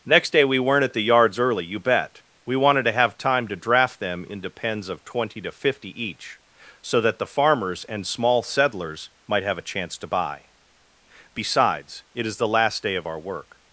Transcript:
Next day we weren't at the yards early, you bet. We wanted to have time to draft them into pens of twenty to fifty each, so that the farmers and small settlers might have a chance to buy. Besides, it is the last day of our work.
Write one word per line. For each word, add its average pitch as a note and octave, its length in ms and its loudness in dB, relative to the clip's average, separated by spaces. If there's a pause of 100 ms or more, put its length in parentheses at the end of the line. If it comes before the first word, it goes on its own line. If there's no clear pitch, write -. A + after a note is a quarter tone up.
Next D#3+ 260 4
day D#3 120 6
we C3+ 140 2
weren't C3+ 260 2
at B2+ 100 -2
the A2+ 80 -2
yards A2+ 360 6
early, A#2+ 260 0
you F#2 160 -8
bet. G#2+ 420 0 (220)
We B2 120 -4
wanted C#3 280 4
to A#2 80 2
have A#2 260 0
time B2+ 320 0
to G2 60 -4
draft A#2+ 440 2
them F2+ 280 -6
into F#2 220 -10
pens G#2+ 400 -6
of F#2+ 140 -10
twenty A2+ 380 -6
to F2 100 -10
fifty - 380 -4 (120)
each, - 380 -12 (420)
so - 200 0
that A2 180 0
the G2 80 -4
farmers C3 560 0
and G#2 220 -8
small A#2+ 360 0
settlers G2 680 -2 (160)
might G#2 160 0
have G2 160 -2
a E2+ 40 -16
chance - 360 -8
to - 80 -12
buy. D#2+ 380 -4 (880)
Besides, G#2 720 -2 (100)
it A#2 120 -4
is G#2+ 100 -6
the A#2 100 -2
last A2+ 360 0
day G2 120 -2
of E2 140 -4
our D#2+ 140 -8
work. E2+ 400 -12 (120)